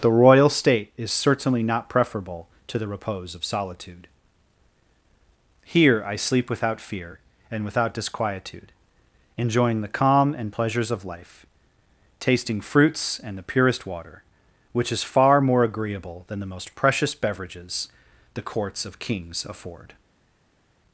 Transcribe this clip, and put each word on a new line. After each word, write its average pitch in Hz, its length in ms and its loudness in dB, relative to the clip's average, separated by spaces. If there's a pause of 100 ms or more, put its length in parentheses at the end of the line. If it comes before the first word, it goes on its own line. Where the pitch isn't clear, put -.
The 120 80 4
royal 131 400 8
state 120 480 2
is 113 140 -6
certainly 135 500 2
not 113 260 0
preferable 92 600 -2 (220)
to 113 100 -4
the 107 80 -4
repose 98 480 -8
of 85 100 -10
solitude. 92 640 -8 (1600)
Here 131 440 4
I 101 80 -6
sleep 123 340 0
without 113 300 -2
fear 87 400 -12 (320)
and 110 120 -6
without 113 300 -2
disquietude, 101 760 -8 (680)
enjoying 117 460 0
the 101 120 -8
calm 139 400 4
and 113 200 -8
pleasures 113 400 -2
of 92 120 -6
life, 87 400 -14 (760)
tasting 120 400 0
fruits - 640 0
and 101 120 -10
the 92 60 -12
purest 127 440 2
water, 82 360 -12 (480)
which 120 220 -2
is 107 100 -4
far 139 380 6
more 127 240 4
agreeable 98 640 -6
than 101 100 -6
the 98 80 -6
most 92 300 -12
precious 139 360 2
beverages 90 760 -8 (460)
the 107 80 -6
courts - 420 -6
of 101 160 -14
kings 85 480 -8
afford. 85 460 -16 (1000)